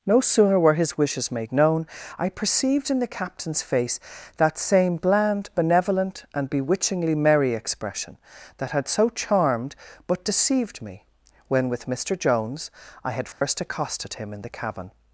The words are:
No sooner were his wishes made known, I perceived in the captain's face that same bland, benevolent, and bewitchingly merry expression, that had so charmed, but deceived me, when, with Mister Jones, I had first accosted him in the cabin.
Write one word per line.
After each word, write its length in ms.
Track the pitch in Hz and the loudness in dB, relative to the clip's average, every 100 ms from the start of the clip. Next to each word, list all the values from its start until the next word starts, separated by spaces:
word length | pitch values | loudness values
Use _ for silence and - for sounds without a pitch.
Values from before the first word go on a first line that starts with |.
No 140 | - 233 | 4 2
sooner 400 | - - 202 190 | 4 4 6 6
were 140 | 160 | 4
his 240 | 156 160 - | 4 0 0
wishes 340 | 147 - - | 0 0 -4
made 200 | 120 110 | -6 -2
known, 340 | 131 156 160 160 - - - | 4 4 4 -4 -14 -16 -4
I 120 | 185 | -4
perceived 600 | - 208 - 262 277 - | -2 -4 0 2 0 0
in 100 | 262 | -2
the 80 | 240 | -2
captain's 540 | - 180 - 165 156 | -6 -8 -8 -6 -6
face 380 | - 127 123 - - - - - | 0 0 0 -6 -10 -18 -20 0
that 200 | 156 - | 0 2
same 380 | - 190 180 170 | 2 4 4 2
bland, 540 | 180 202 214 202 196 - | 2 2 2 -2 -4 0
benevolent, 680 | 165 175 185 190 190 - - | 4 4 4 0 -2 -6 -8
and 140 | 147 135 | -6 -2
bewitchingly 680 | 143 135 196 - 185 165 | -2 0 0 0 -2 0
merry 400 | 156 151 151 135 | 2 4 4 4
expression, 600 | 113 - - 104 - - - _ - - - | 0 -6 -8 -8 -8 -12 -16 _ -20 -20 -10
that 140 | 131 | -2
had 160 | 147 135 | -2 -2
so 220 | - 233 | 0 0
charmed, 680 | - - 202 156 117 131 - - - - | 0 0 2 4 2 -4 -10 -20 -20 -4
but 160 | 180 | -2
deceived 560 | - - - 269 226 - | -2 -2 0 0 -2 -8
me, 240 | 104 92 _ _ _ _ _ | -14 -14 _ _ _ _ _
when, 200 | 131 127 | 0 0
with 200 | 123 - | -4 -4
Mister 280 | 127 - 190 | -6 -4 -2
Jones, 540 | 151 120 110 147 - - - - | 2 2 0 -8 -12 -16 -20 -12
I 80 | - | -8
had 160 | 123 - | -6 -8
first 320 | - 139 - | -6 -4 -4
accosted 540 | 135 - 143 - - | -8 -6 -6 -6 -10
him 180 | - 107 | -10 -10
in 100 | 104 | -10
the 80 | 117 | -12
cabin. 420 | - 113 104 92 _ _ | -8 -8 -8 -14 _ _